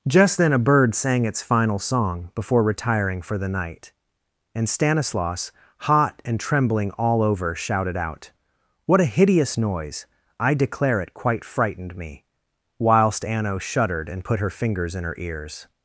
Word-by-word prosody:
Just 190 +6 +6
then 165 -4 +4
a 130 - +4
bird 130 -3 +5
sang 125 -3 +1
its 105 - -3
final 115 -4 +1
song 95 -6 -2
before 115 +1 +1
retiring 105 -3 -1
for 105 +6 -5
the 95 0 -5
night, 90 -4 -7 0.6
and 115 -2 -1
Stanislaus, 130 - -1 0.3
hot 150 0 +2
and 115 -3 -3
trembling 110 -9 0
all 115 +1 +1
over, 95 -6 0
shouted 90 +1 -3
out: 80 -3 -7 0.5
"What 185 +3 +5
a 150 -10 -1
hideous 175 -10 +4
noise! 90 -10 -4 0.3
I 130 +5 +3
declare 135 -5 0
it 90 - -10
quite - - -2
frightened 90 -1 -3
me"; 80 -6 -13 0.5
whilst 110 -2 +4
Anno 105 -3 -3
shuddered 80 -3 -2
and 95 0 -9
put 110 +2 -2
her 105 -2 -2
fingers 95 -8 -4
in 90 -2 -7
her 85 -1 -6
ears. 80 -3 -9
110 Hz, 160 wpm, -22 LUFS, 90-125 Hz, 0.6 s, Just